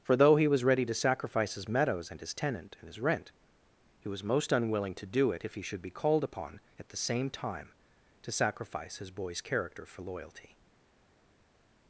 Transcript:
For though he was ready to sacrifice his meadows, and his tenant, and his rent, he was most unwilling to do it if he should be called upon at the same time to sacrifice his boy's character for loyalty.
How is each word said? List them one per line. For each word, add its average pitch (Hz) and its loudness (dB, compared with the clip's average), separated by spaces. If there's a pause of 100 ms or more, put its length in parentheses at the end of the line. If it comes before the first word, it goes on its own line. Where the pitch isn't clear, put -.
For 131 4
though 143 10
he 151 6
was 139 4
ready 127 6
to 117 -4
sacrifice 117 0
his 101 -8
meadows, 110 2
and 82 -12
his - -10
tenant, 113 -6
and 82 -16
his 87 -16
rent, 127 -2 (680)
he - -10
was 98 -6
most 127 0
unwilling 107 2
to 104 -10
do 117 2
it 85 -6
if 107 -8
he 101 -8
should 92 -8
be 92 -10
called 151 0
upon 85 -8 (180)
at - -16
the - -12
same 127 -2
time 90 -8 (480)
to 113 -10
sacrifice 104 -4
his 95 -10
boy's 92 -8
character 90 -4
for - -16
loyalty. 87 -12 (1300)